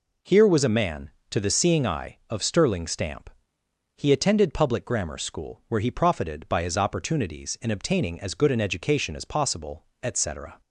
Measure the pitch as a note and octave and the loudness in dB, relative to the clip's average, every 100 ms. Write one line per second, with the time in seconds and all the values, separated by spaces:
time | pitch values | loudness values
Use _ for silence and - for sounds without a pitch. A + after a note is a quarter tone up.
0 | _ _ - F#3+ G#3+ D#3+ B2+ G#2+ G2 D2+ | _ _ 4 8 8 6 4 2 0 -4
1 | C#2+ _ _ A2+ G2 - F3 E3 A#2 D2+ | -12 _ _ -2 0 2 2 2 2 -2
2 | C2 - _ A2+ - E3+ D3 F2+ E2 - | -6 -16 _ -6 0 2 2 2 -4 -6
3 | E2+ C2 - _ _ _ _ _ _ _ | -6 -6 -16 _ _ _ _ _ _ _
4 | C#3+ C3+ F#3 G#3+ F#3 - D3 A2+ - A#2 | 2 4 4 2 2 2 0 0 -2 -4
5 | E2+ C2+ - - C#2+ - _ A2+ A#2+ - | -4 -8 -10 -10 -12 -14 _ -2 -2 0
6 | F3 - E2 D2+ - F#2+ F2 F2+ G2+ F#2+ | 0 0 -4 -6 -2 -2 0 0 -2 -2
7 | - D#3+ F#2+ C#2+ C#2 - A2+ G2+ - F#3+ | -4 -2 -2 -8 -12 -8 -4 -4 -2 -2
8 | G2 E2+ G2 - D3 A#2+ G2+ F2+ - D3 | -2 -6 -10 0 0 2 -2 -2 -2 -2
9 | - D2 - D3+ C3+ E2+ D2+ D2 _ _ | -2 -8 -6 -4 -2 -4 -8 -12 _ _
10 | B2 - - C#2+ D2 - _ | -6 -4 -4 -6 -14 -18 _